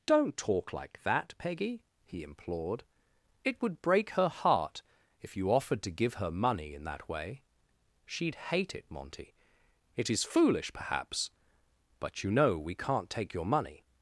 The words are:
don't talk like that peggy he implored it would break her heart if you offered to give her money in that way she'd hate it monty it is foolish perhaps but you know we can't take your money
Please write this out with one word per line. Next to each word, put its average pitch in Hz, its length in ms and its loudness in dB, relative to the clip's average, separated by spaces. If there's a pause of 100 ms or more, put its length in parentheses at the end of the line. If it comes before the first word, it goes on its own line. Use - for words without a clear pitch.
don't 302 340 6
talk - 360 0
like 69 300 -10
that 127 360 2
peggy 190 440 -4 (220)
he - 180 -10
implored 82 640 -6 (580)
it 262 180 -2
would 196 200 -2
break 190 300 4
her 185 200 2
heart 110 540 2 (380)
if - 140 -14
you 95 160 2
offered 127 300 2
to 101 100 -4
give 113 240 0
her 92 140 -2
money 85 440 0
in 73 100 -12
that 76 260 -10
way 85 320 -6 (640)
she'd 165 300 -4
hate - 400 -4
it - 140 -12
monty - 440 -12 (600)
it 120 140 -2
is 110 140 2
foolish 254 480 4
perhaps - 600 -4 (680)
but - 240 -6
you 98 60 0
know 113 300 4
we 82 160 -6
can't 117 340 -2
take 107 240 -6
your 85 120 -4
money 104 420 -2 (140)